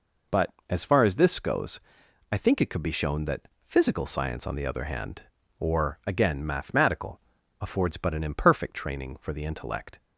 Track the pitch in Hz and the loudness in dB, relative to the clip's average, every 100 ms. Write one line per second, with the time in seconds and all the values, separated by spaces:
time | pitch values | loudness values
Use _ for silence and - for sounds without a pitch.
0 | _ _ _ 101 87 _ - 92 - 143 | _ _ _ 0 0 _ -4 -2 4 6
1 | 110 101 180 - - 50 - - _ _ | 6 6 4 4 -2 -2 -4 -10 _ _
2 | _ _ _ 104 233 277 - 87 78 - | _ _ _ 0 2 2 0 -2 -2 -2
3 | 76 76 76 69 - _ _ - - - | 0 0 -2 -4 -8 _ _ 4 4 2
4 | - - 67 58 - 71 69 64 69 64 | -2 -2 -2 -4 -4 -2 -2 -4 -6 -6
5 | 52 - - _ _ _ 80 80 76 - | -8 -12 -18 _ _ _ 0 2 0 -2
6 | - 92 101 69 76 69 - 139 143 - | -6 0 0 0 -4 -4 -2 2 2 0
7 | - - _ _ _ _ 98 98 90 - | -8 -14 _ _ _ _ -6 -2 -2 0
8 | 87 78 78 76 175 - - - 73 69 | -4 -2 -4 4 4 4 -4 -8 -8 -8
9 | 65 - - 73 76 80 58 55 - - | -8 -10 -8 -6 -6 -6 -8 -8 -10 -20
10 | _ | _